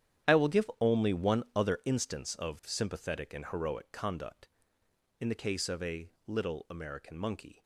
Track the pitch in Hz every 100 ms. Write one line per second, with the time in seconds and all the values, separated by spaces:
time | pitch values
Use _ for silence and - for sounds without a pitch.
0 | _ _ - 156 147 196 214 - 117 113
1 | 107 87 95 113 - 104 101 90 - 127
2 | - 71 - - 85 76 - - 101 87
3 | - 78 76 73 73 87 80 62 - -
4 | 104 85 69 - - _ _ _ _ _
5 | _ _ 117 110 107 95 - 90 87 82
6 | 85 _ - 107 95 78 - 85 78 71
7 | - 80 107 98 58 -